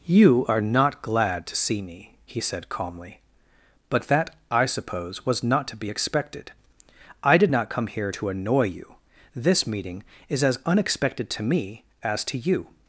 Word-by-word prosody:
"You 175 - +7
are 110 -1 +2
not 130 +7 +2
glad 110 -7 0
to - - -9
see 110 -3 +1
me," 95 +3 -14
he - - -7
said - - -4
calmly, 85 0 -9 0.7
"but - - -1
that, 155 +3 +2
I 120 +1 +4
suppose, 90 -7 -6
was 125 -1 0
not 135 +3 +1
to - - -8
be 105 -1 -7
expected. 105 - -3 0.7
I 170 - +8
did 210 +2 +5
not 120 -5 0
come 120 -3 -2
here 100 -1 -5
to 100 +2 -5
annoy 105 +7 +1
you. 90 - -11 0.4
This 180 +9 +3
meeting 100 -3 -7 0.2
is 145 -1 -1
as 130 -2 +3
unexpected 165 - 0
to 110 - -4
me 110 -1 -2 0.2
as 105 -2 -2
to 135 - -4
you. 180 +10 -2
115 Hz, 170 wpm, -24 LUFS, 100-135 Hz, 0.7 s, I